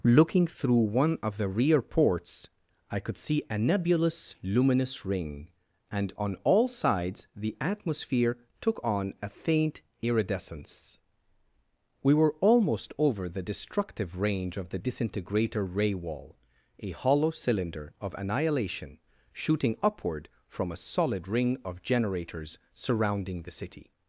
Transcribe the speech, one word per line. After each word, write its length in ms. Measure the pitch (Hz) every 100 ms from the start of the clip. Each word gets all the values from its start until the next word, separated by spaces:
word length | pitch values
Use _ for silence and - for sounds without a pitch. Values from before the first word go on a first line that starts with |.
Looking 440 | 120 123 160 185 170
through 420 | - 127 120 107
one 300 | 113 156 160
of 160 | 107 101
the 100 | 98
rear 320 | 98 143 151
ports, 720 | - - 127 87 - - - _ _ _ _
I 100 | 101
could 200 | - 101
see 240 | - 151 -
a 80 | 107
nebulous, 760 | 120 196 170 170 165 - - -
luminous 640 | 95 110 135 127 127 -
ring, 440 | 95 95 78 71 76 _ _ _ _
and 200 | 101 101 -
on 200 | 104 95
all 260 | - 190 247
sides 580 | - 143 95 90 104 - -
the 180 | 107 -
atmosphere 760 | 147 208 170 151 - 123 120 120 _ _
took 180 | - 220
on 300 | 117 101 98 -
a 60 | 104
faint 540 | - - 156 156 - _ _
iridescence. 1000 | 117 117 98 92 - 80 71 - - - _ _ _ _ _ _ _ _ _ _
We 120 | 135
were 200 | 151 156 -
almost 540 | 196 240 185 110 - -
over 300 | 151 101 90
the 140 | 95
destructive 800 | 92 101 - - 98 - 90 87
range 340 | 104 98 92 98
of 140 | 90
the 80 |
disintegrator 880 | - 113 - 117 104 87 104 113 110
ray 300 | 92 92 107
wall, 420 | 95 85 71 - _ _ _ _ -
a 120 | 101
hollow 400 | 82 127 147 160
cylinder 640 | - - 104 85 78 76 _
of 140 | 101 -
annihilation 800 | 95 113 160 143 98 - 71 71 _ _ _
shooting 440 | - - 156 127 -
upward 480 | 208 - 90 78 - _ _
from 240 | - 90
a 60 | 85
solid 500 | - - 160 98 85
ring 300 | 117 123 127
of 160 | 92 87
generators 760 | - 123 110 92 85 82 80 - _
surrounding 680 | - - 117 107 101 95 90
the 140 | 85
city. 380 | - 90 - - _